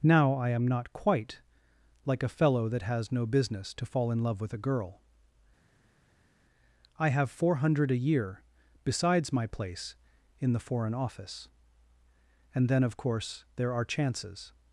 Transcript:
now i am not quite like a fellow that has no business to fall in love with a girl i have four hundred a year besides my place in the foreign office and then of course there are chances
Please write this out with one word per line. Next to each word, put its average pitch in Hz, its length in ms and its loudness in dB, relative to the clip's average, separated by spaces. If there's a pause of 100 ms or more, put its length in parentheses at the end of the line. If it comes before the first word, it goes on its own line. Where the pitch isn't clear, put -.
now 151 300 6
i 127 160 -2
am 120 180 0
not 123 260 -2
quite 135 440 0 (680)
like 131 160 0
a 123 60 -2
fellow 127 380 2
that 117 140 -2
has 117 300 -4
no 120 160 -2
business 113 480 -2
to - 100 -8
fall 120 240 -2
in 117 140 0
love 113 180 -2
with 107 100 -6
a 107 120 -10
girl 117 380 -4 (2000)
i 160 80 4
have 135 240 2
four 170 240 2
hundred 147 340 2
a 131 60 4
year 123 480 0 (400)
besides 175 480 2
my 117 160 0
place - 480 -10 (420)
in 127 140 2
the 117 80 0
foreign 113 340 -2
office 120 540 -8 (1040)
and 127 140 2
then 131 160 4
of 117 120 -2
course - 480 -4 (120)
there 123 160 -2
are 120 120 -2
chances 120 720 -6 (180)